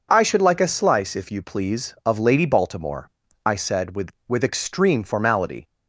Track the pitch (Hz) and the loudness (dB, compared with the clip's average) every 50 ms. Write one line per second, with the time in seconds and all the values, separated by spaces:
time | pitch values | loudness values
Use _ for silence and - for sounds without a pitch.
0 | _ _ - 220 220 - - 196 190 180 175 - 190 170 - - 208 185 135 107 | _ _ 2 4 4 2 2 4 4 4 4 2 0 -2 -2 0 2 2 2 2
1 | 98 - - 104 95 - 104 98 90 - - 104 95 95 107 117 - - - _ | 0 -4 -8 -8 -8 -6 -8 -8 -8 -6 -6 -4 -2 -2 -4 -4 -6 -12 -16 _
2 | _ 113 110 107 110 120 135 143 175 147 120 104 90 - - 90 80 73 71 67 | _ -2 0 2 4 4 4 4 2 2 2 2 0 0 -6 -8 -8 -8 -8 -8
3 | - _ _ _ _ _ _ _ _ 107 107 98 - - 107 92 92 90 92 98 | -12 _ _ _ _ _ _ _ _ -2 -2 -2 -2 -2 -2 -2 -2 -4 -6 -8
4 | 95 82 _ _ _ - 123 120 - 107 - - - - - 175 190 196 160 113 | -8 -8 _ _ _ -4 -2 0 0 -2 -2 -6 -8 -8 -2 0 2 2 2 0
5 | 101 - - 104 107 117 113 101 90 76 65 58 - _ _ _ _ | -2 -4 -4 0 2 2 2 0 -2 -4 -8 -14 -16 _ _ _ _